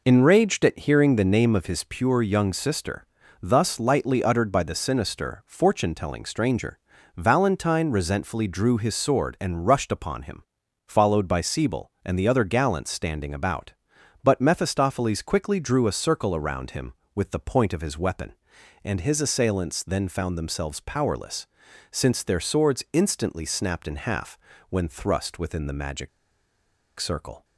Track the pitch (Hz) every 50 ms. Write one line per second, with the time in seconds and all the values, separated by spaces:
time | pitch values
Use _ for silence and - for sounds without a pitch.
0 | _ 127 127 123 127 151 190 214 226 190 - - - 92 - - - - 147 147
1 | 143 143 131 107 98 95 98 110 120 117 110 95 - - 87 - - _ - -
2 | 123 127 127 120 117 98 101 107 104 95 90 - - 139 151 - - - - -
3 | _ _ _ _ _ - - _ - 90 117 143 175 - - - 113 120 139 147
4 | - 127 131 120 - 113 120 117 113 101 95 92 85 78 78 - - - 131 127
5 | 95 - - - 73 64 58 - _ _ - - 165 190 202 - - 87 80 -
6 | 90 76 64 57 - - - - 110 127 127 107 - - - _ _ _ _ -
7 | - _ _ - 82 110 127 170 196 196 190 - - 170 160 160 160 151 120 101
8 | 87 82 101 101 - - - 113 110 98 82 87 104 123 123 107 107 113 - -
9 | - - 139 110 76 65 62 _ 98 92 87 85 85 104 135 139 - - 107 -
10 | - 85 69 58 - - - - _ _ _ _ _ _ _ _ _ _ - 110
11 | 107 104 104 104 98 82 95 87 85 - - 156 156 120 82 58 - _ _ _
12 | _ - 92 90 92 113 131 131 110 87 110 123 139 131 90 71 58 - - -
13 | - 85 78 76 71 71 71 69 69 92 82 - - - _ _ _ _ _ _
14 | - _ _ _ - 135 131 - 127 147 180 - 185 - - - 139 135 - -
15 | 120 113 104 - - - - 202 - - 202 190 143 - 123 131 120 104 92 -
16 | - 165 160 - - 104 87 80 76 76 69 65 65 64 - 71 65 60 - _
17 | _ _ _ 101 95 - - 76 _ - - 131 117 95 - 80 82 78 69 78
18 | 87 92 87 - 65 50 - _ _ _ _ - - - _ _ _ 101 101 92
19 | 85 135 151 147 151 123 - - 123 113 101 95 90 82 - - - - 95 98
20 | 101 90 - - 92 92 90 82 82 80 - - 82 78 76 - _ - - 143
21 | 147 113 73 57 50 - - - - _ _ _ _ - - - - _ - -
22 | - 131 117 - - - 95 85 - - - 151 156 147 131 - - _ - 160
23 | 202 202 - - 117 - - 82 78 - - - 101 95 85 - - 85 76 71
24 | - - 107 60 - - - _ _ _ - - _ _ - 92 87 78 - -
25 | - 101 87 62 - - - - 85 - - 82 73 71 69 71 71 69 69 -
26 | 67 - _ _ _ _ _ _ _ _ _ _ _ _ _ _ _ _ _ -
27 | - - 82 71 - - 53 - _ _ _